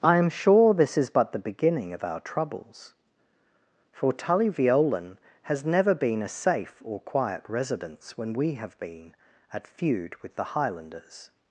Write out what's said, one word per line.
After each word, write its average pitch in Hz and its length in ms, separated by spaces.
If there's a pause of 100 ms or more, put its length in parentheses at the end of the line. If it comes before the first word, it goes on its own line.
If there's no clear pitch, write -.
I 170 140
am 175 120
sure 214 440
this 160 240
is 139 120
but 120 220
the 110 80
beginning 107 540
of 87 100
our 85 160
troubles; - 760 (960)
for 135 220
Tully 190 360
Veolan 127 680 (260)
has 143 220
never 185 300
been 113 260
a 101 80
safe - 540
or 107 160
quiet 107 480
residence 107 720
when 110 160
we 147 200
have 113 260
been 82 360 (360)
at - 160
feud 107 540
with - 140
the 101 80
Highlanders. 85 880 (180)